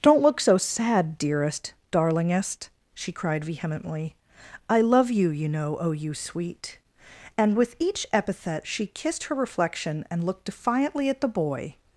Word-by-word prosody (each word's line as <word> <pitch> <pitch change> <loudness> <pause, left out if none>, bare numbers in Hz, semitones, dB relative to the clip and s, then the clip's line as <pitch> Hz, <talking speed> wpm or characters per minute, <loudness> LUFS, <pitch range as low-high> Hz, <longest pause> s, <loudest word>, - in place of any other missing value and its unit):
Don't 295 0 +9
look 295 +1 +6
so 195 -4 +7
sad, 190 -5 +1
dearest, 145 0 -1 0.2
darlingest," 170 +2 +1 0.3
she 185 - -6
cried 155 -3 -3
vehemently; 155 0 -6 0.5
"I 225 +1 +5
love 250 +2 +6
you, 195 -6 +3
you 155 0 -3
know, 150 -1 -2
oh, 170 -1 0
you 155 -1 -5
sweet!" 170 +5 -7 0.6
and 215 0 +4
with 240 -1 +2
each 380 +5 0
epithet 195 -6 -1
she 215 - -2
kissed 320 - -4
her 305 - -3
reflection 170 - -2
and 170 0 -2
looked 190 +1 -4
defiantly 270 +7 0
at 270 +1 -3
the 280 - +3
boy. 160 - -3
185 Hz, 155 wpm, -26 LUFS, 155-235 Hz, 0.6 s, Don't